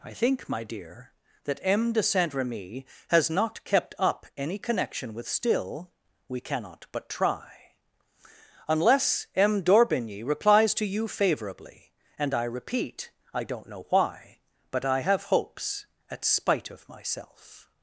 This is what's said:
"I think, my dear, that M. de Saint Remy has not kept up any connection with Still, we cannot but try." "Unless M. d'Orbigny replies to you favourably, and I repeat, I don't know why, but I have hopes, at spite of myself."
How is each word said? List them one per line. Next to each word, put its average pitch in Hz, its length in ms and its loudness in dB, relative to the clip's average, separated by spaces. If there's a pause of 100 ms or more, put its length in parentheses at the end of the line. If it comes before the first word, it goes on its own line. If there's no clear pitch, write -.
"I 113 100 -12
think, 254 360 0
my 117 140 -2
dear, 107 500 -10 (300)
that 143 180 -2
M. 220 320 2
de 214 80 2
Saint 175 320 2
Remy 120 520 -4 (240)
has 165 200 4
not 196 340 -2
kept - 360 0
up - 260 0 (100)
any 151 220 -4
connection 143 560 -4
with 117 140 -8
Still, 147 640 -2 (360)
we 127 140 -4
cannot 107 500 -6
but - 180 -6
try." - 680 -4 (920)
"Unless 180 680 2
M. 208 260 4
d'Orbigny 143 640 4
replies 208 520 4
to 220 100 -2
you 208 220 -2
favourably, 117 840 -4 (240)
and 139 160 0
I 120 120 0
repeat, 127 680 -4 (220)
I 123 100 -2
don't 113 260 -6
know 98 200 -10
why, - 500 0 (320)
but 127 140 -2
I 135 160 2
have 185 260 0
hopes, - 600 -2 (240)
at - 140 -8
spite - 460 0
of - 180 -18
myself." - 800 -12 (140)